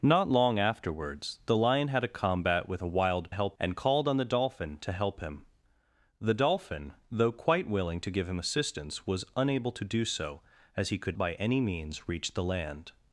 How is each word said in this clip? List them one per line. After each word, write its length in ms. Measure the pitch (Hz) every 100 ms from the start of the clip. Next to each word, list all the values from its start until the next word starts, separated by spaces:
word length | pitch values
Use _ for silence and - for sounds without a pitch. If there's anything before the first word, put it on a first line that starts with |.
Not 260 | 139 170 180
long 280 | 127 123 107
afterwards 800 | 104 113 92 78 73 71 - -
the 100 | -
Lion 340 | 110 117 135 143
had 140 | 135
a 40 | 117
combat 600 | - 98 90 90 87 92
with 140 | 92
a 60 | 90
wild 460 | 90 92 90 85
help, 300 | 98 101 -
and 180 | 92 90
called 320 | 135 143 143
on 80 | 135
the 80 |
Dolphin 540 | 123 123 131 - 80 76
to 120 | -
help 300 | 92 101 -
him. 260 | 82 73 - _ _ _ _ _ _ _
The 140 | 110
Dolphin, 580 | 110 139 180 - 76 73 - _
though 200 | 110 117
quite 380 | 117 - 170 110
willing 320 | 101 87 85
to 100 | 101
give 180 | 95 87
him 100 | 90
assistance, 680 | - 90 - - 76 - -
was 180 | 92 - -
unable 340 | 139 135 123
to 120 | 120
do 200 | 101 113
so, 360 | 113 - 76 71 _ _ _ -
as 120 | 95
he 100 | 101
could 200 | - 85
by 160 | 90
any 260 | 85 104 131
means 480 | 117 85 78 85 -
reach 260 | 85 -
the 100 | -
land. 500 | 90 92 78 73 85 _ _